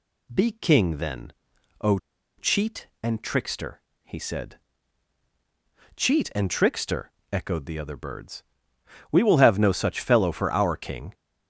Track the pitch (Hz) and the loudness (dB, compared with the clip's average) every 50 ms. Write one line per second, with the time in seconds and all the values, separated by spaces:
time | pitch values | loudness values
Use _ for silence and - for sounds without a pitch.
0 | _ _ _ _ _ _ 120 156 220 233 - _ - - 156 120 95 85 78 71 | _ _ _ _ _ _ -2 0 0 0 -4 _ 2 4 4 4 4 2 -2 -4
1 | 80 76 67 58 57 - - _ _ _ _ _ _ _ _ _ - 107 101 95 | -6 -6 -6 -10 -12 -16 -18 _ _ _ _ _ _ _ _ _ 0 0 0 0
2 | _ _ _ _ _ _ _ _ - - - 196 208 220 _ - - _ _ _ | _ _ _ _ _ _ _ _ -4 -2 0 0 -2 -2 _ -12 -20 _ _ _
3 | - 117 113 110 - - - 135 - - - - 82 60 53 _ _ _ _ _ | -4 -4 -4 -4 -6 -4 -4 -4 -4 -4 -10 -8 -8 -10 -12 _ _ _ _ _
4 | _ _ - 80 - - 85 71 60 - - _ _ _ _ _ _ _ _ _ | _ _ -10 -10 -8 -6 -6 -6 -8 -10 -14 _ _ _ _ _ _ _ _ _
5 | _ _ _ _ _ _ _ _ _ _ _ _ _ _ _ _ - _ - - | _ _ _ _ _ _ _ _ _ _ _ _ _ _ _ _ -20 _ -10 -4
6 | - - 277 320 - - - 101 101 92 - - 185 - - - - - 90 65 | -2 0 2 0 0 -2 -2 -2 0 0 2 2 2 2 2 -2 -6 -4 -4 -6
7 | 50 _ _ _ _ _ - 92 - - 90 80 69 82 80 78 76 69 73 65 | -6 _ _ _ _ _ -6 -6 -2 -2 -4 -4 -4 -6 -6 -6 -6 -8 -10 -10
8 | - 69 57 52 55 - - - _ _ _ _ _ _ _ _ _ _ - - | -10 -10 -10 -10 -12 -16 -18 -20 _ _ _ _ _ _ _ _ _ _ -20 -20
9 | - _ - 160 233 220 180 135 139 120 98 98 107 101 92 - - 92 - - | -10 _ 2 2 4 6 6 8 8 6 6 6 4 2 2 2 -2 -4 -4 -4
10 | - - 123 113 98 87 80 - 101 87 - 95 104 87 78 - - - 71 60 | 0 2 4 4 4 2 0 -2 -4 -2 0 0 0 0 -2 -4 -6 -10 -10 -8
11 | - 98 - _ _ _ _ _ _ | -10 -12 -14 _ _ _ _ _ _